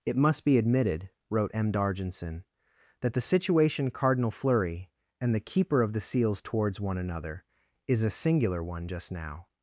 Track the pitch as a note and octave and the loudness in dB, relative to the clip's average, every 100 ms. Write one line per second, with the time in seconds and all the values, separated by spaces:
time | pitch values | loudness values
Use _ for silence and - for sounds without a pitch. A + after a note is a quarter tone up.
0 | - A#2+ D3 D3+ - B2+ A2+ B2+ A2+ D#2+ | 0 2 2 2 4 4 4 2 2 -2
1 | F#2+ _ _ A2 G#2 A2 G#2+ G#2 G2+ F#2+ | -6 _ _ -2 0 0 0 0 -2 -2
2 | F#2 - E2 E2 - _ _ _ _ _ | -6 -6 -8 -8 -12 _ _ _ _ _
3 | A#2+ B2 - F#3 - E3 D#3 - C3+ - | -2 -2 0 0 2 4 4 2 -4 0
4 | C3 B2+ A#2 - C3+ A#2+ F2+ E2+ F#2 _ | 2 2 0 0 2 2 2 -4 -12 _
5 | _ _ A#2+ A2 - F#3 F3+ C#3 A2 A2 | _ _ -2 -2 0 -2 2 2 2 -2
6 | - B2+ A2+ G2+ - A2+ G#2 F#2+ G2 F#2 | -2 0 2 0 -4 -2 0 -2 -4 -2
7 | F2+ E2 D#2+ D#2+ _ _ _ _ - A#2+ | -4 -6 -8 -10 _ _ _ _ -2 0
8 | A2 - D#3+ E3 A2 F2 E2+ E2+ E2+ F2 | 0 0 0 2 2 0 -4 -6 -6 -8
9 | - F2+ D#2+ D#2 - _ | -8 -8 -8 -12 -16 _